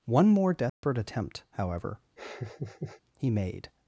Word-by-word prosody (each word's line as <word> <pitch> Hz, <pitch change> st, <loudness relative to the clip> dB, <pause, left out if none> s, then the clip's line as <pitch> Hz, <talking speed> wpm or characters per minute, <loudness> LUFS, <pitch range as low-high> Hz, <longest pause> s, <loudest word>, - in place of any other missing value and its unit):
"One 150 Hz, -, +7 dB
more 190 Hz, -3 st, +6 dB
desperate 135 Hz, -1 st, -1 dB
attempt, 110 Hz, -, -5 dB
however, 90 Hz, -3 st, -5 dB, 1.2 s
he 135 Hz, -, -1 dB
made. 100 Hz, -6 st, -2 dB
125 Hz, 110 wpm, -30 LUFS, -, 1.2 s, One